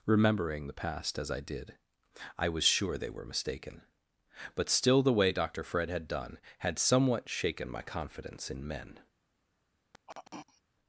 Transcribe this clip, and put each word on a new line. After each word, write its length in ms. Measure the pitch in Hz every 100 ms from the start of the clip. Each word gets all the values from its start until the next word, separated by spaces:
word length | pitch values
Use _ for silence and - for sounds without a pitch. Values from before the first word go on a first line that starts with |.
Remembering 600 | - 107 107 104 85 76
the 80 | 71
past 460 | - 82 76 - -
as 100 | 73
I 120 | 67
did, 340 | 73 67 - - _ _ _ - - -
I 120 | 85
was 140 | 80
sure 340 | 76 - 95 69
they 140 | 60
were 140 | 52
mistaken; 580 | 57 - - 67 - 50 _ _ _ _ _ - -
but 120 | - 87
still 360 | - 123 135
the 100 | 131
way 180 | 110 95
Doctor 320 | 87 80 -
Fred 280 | - 87 82
had 160 | 87 76
done 320 | 76 60 - - -
had 200 | 92 78
somewhat 500 | - 127 135 120 -
shaken 400 | - 85 73 65
my 140 | 57
confidence 680 | - 85 76 - - - -
in 180 | 67 71
men. 340 | 69 64 - _ _ _ _ _ _ _ _ _ - - 156 - 147 - _ _ _